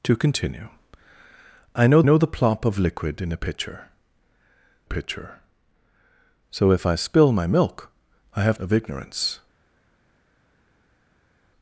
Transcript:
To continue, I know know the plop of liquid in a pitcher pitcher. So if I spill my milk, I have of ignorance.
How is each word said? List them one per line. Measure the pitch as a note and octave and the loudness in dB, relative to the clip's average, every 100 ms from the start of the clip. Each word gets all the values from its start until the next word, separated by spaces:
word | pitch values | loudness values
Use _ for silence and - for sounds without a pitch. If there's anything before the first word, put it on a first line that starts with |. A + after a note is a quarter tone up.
To | - | 0
continue, | A#2 D3+ - C#2 - - - _ - _ - - - - - _ | 0 0 -2 -6 -8 -16 -20 _ -20 _ -20 -20 -20 -20 -20 _
I | - | 2
know | A#2+ D3+ | 6 6
know | C#3 D#3 | 6 4
the | D#3+ | 2
plop | - A#2 G#2+ | 0 0 0
of | A#2+ G2 | -2 0
liquid | F2 - D#2+ D2 | -2 -2 -8 -6
in | F2+ | -8
a | |
pitcher | E2 - - - - - _ _ _ _ _ _ _ _ _ | -6 -8 -8 -12 -12 -20 _ _ _ _ _ _ _ _ _
pitcher. | _ E2 - - - - _ _ _ _ _ _ _ _ _ _ _ | _ -8 -6 -12 -14 -20 _ _ _ _ _ _ _ _ _ _ _
So | - G2 | 0 2
if | F#2 | 4
I | F2+ E2+ | 0 -2
spill | - D#3+ D3 | 0 4 4
my | G#2 E2+ | 2 0
milk, | D3 D3+ - - _ _ _ _ | 0 0 -4 -20 _ _ _ _
I | - | -2
have | G#2+ | 0
of | G#2+ F2+ | -2 -2
ignorance. | A2 - C2+ - - - - _ _ _ _ _ _ _ _ _ _ _ _ _ _ _ _ _ _ _ _ _ _ | -2 -2 -12 -12 -8 -8 -10 _ _ _ _ _ _ _ _ _ _ _ _ _ _ _ _ _ _ _ _ _ _